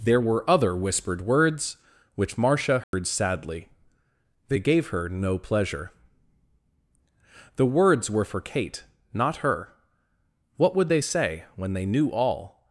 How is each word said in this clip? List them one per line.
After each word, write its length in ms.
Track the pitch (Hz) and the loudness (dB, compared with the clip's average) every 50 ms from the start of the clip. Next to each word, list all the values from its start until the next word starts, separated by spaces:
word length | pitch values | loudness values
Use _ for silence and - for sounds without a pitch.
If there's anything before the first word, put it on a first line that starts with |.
| 110 | 4
There 180 | 117 117 123 | 4 4 4
were 280 | 120 113 113 113 - - | 4 2 0 0 2 2
other 260 | 180 170 120 92 90 | 4 4 4 2 0
whispered 460 | 90 92 98 95 - - 95 90 87 | 0 -2 -2 -2 -2 -2 -4 -6 -4
words 560 | 90 107 127 147 160 160 156 147 - - - _ _ _ _ _ _ _ _ | -2 0 2 4 4 2 0 -4 -8 -10 -10 _ _ _ _ _ _ _ _
which 220 | - 98 - - | -4 -4 -2 0
Marcia 420 | - 117 127 143 139 - - 135 123 | 0 2 2 2 2 2 0 0 0
heard 260 | - _ - 92 87 | 0 _ -4 -4 -4
sadly. 640 | - - - 104 92 92 82 73 73 82 82 82 _ _ _ _ _ _ _ _ _ _ _ _ _ _ _ _ | -4 -2 -2 0 -2 -2 -4 -6 -8 -10 -10 -10 _ _ _ _ _ _ _ _ _ _ _ _ _ _ _ _
They 120 | _ 104 101 | _ -4 0
gave 280 | 95 139 156 170 151 | 2 2 2 2 2
her 200 | - - 87 87 | 0 -4 -4 -4
no 300 | 87 92 92 98 95 95 | -4 -4 -2 -2 -2 -2
pleasure. 540 | 90 - - 107 107 - - - 71 - - _ _ _ _ _ _ _ _ _ _ _ _ _ _ _ _ _ _ _ _ _ _ _ _ _ _ _ _ - - - - _ | -2 -2 -2 0 0 0 -2 -4 -10 -12 -14 _ _ _ _ _ _ _ _ _ _ _ _ _ _ _ _ _ _ _ _ _ _ _ _ _ _ _ _ -20 -20 -20 -14 _
The 120 | - 135 | 0 2
words 420 | 123 131 160 190 190 165 120 - - | 2 4 4 6 6 4 4 2 -2
were 160 | 104 107 101 | 0 -2 -2
for 160 | - - 95 | -2 -4 -8
Kate, 420 | - - - 147 104 - - - - _ _ _ _ _ - | -8 -4 -4 -4 -4 -4 -8 -16 -18 _ _ _ _ _ -4
not 240 | 104 123 147 160 | -2 -2 -2 -2
her. 360 | - - 143 101 80 85 - _ _ _ _ _ _ _ _ _ _ _ _ _ _ _ _ _ | -2 -2 -2 -2 -2 -6 -14 _ _ _ _ _ _ _ _ _ _ _ _ _ _ _ _ _
What 180 | - 156 185 - | 2 2 2 4
would 140 | 190 185 | 2 2
they 140 | 160 170 156 | 2 2 0
say 460 | 135 - - 170 139 87 80 80 - - _ | 0 0 -2 -2 -2 -2 -4 -8 -14 -16 _
when 180 | - 92 95 95 | -6 -4 -4 -2
they 140 | 92 92 | -2 -2
knew 220 | 95 107 139 156 135 | 0 2 2 2 2
all? 480 | - 110 127 123 85 - - 98 _ _ _ _ | 0 0 0 0 -2 -4 -8 -16 _ _ _ _